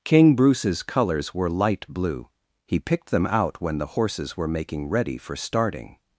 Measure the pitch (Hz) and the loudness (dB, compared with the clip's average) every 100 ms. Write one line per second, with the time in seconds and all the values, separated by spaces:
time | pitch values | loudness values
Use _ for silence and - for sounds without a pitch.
0 | - 156 160 127 135 127 107 85 - 139 | 6 8 8 8 4 4 0 -2 -4 -2
1 | 104 78 73 90 90 87 107 98 - 90 | 0 -2 -4 -4 -2 0 0 -2 -8 -6
2 | 90 67 58 _ _ _ _ 85 - 170 | -4 -6 -12 _ _ _ _ -4 -2 -6
3 | - 85 92 110 85 - 85 76 73 - | -2 -2 0 0 -2 -4 -6 -4 -6 -4
4 | 110 - 71 - 80 80 80 76 73 107 | -4 -4 -8 -6 -4 -4 -4 -8 -4 -4
5 | 117 62 - 73 - 113 113 73 55 - | -4 -8 -10 -12 -4 -2 -2 -6 -14 -20
6 | _ | _